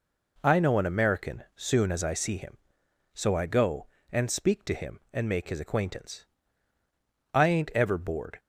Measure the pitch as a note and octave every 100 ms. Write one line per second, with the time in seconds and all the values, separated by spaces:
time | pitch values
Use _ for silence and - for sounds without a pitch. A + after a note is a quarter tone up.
0 | _ _ _ _ D3 E3+ D#3+ A2+ F#2 F#2+
1 | A2 F#2+ - A#1 - _ - B2+ G2+ E2+
2 | D#2+ - - F#2+ - - _ _ _ _
3 | _ - A2 F2+ F2 A#2+ G#2+ C#2+ - _
4 | _ A#2+ A#2+ - - G#3 - - C2+ -
5 | _ - A2+ F#2 - E2 D2+ A2+ F#2+ -
6 | - - _ _ _ _ _ _ _ _
7 | _ _ _ C3+ D#3+ E3+ D3+ A#2+ A2+ F#2
8 | F2 D#2 - -